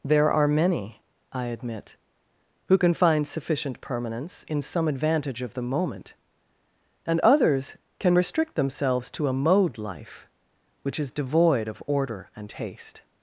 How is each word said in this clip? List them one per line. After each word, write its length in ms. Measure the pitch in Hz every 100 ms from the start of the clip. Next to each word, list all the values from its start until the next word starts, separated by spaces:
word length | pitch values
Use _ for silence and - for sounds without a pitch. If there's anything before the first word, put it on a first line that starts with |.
There 280 | 135 151 151
are 160 | - 147
many, 540 | 147 175 151 101 - _ _ _
I 140 | 127
admit, 500 | 123 117 123 110 - - _ _ _ _ _ _ _
who 100 | 190
can 160 | 175
find 340 | 170 175 156 147
sufficient 540 | - - 147 139 120
permanence 600 | - 123 120 113 160 -
in 180 | - 151
some 260 | 139 175 160
advantage 540 | 135 156 160 143 120
of 120 | 123
the 80 | -
moment, 540 | 123 135 175 98 - - _ _ _ _ _ _ _ _
and 140 | - 165
others 580 | - 302 202 135 135 - _ _
can 160 | 185
restrict 400 | 175 180 - 320
themselves 560 | - 139 - 139 127 123
to 160 | - 143
a 60 |
mode 440 | 131 147 196 175 110
life 500 | 104 85 - - - _ _ _ _ _
which 160 | 139 143
is 120 | 139
devoid 560 | - 131 156 170 127 107
of 160 | 107
order 440 | - 143 131 101 92
and 140 | - 104
taste. 540 | - 110 - - - _ _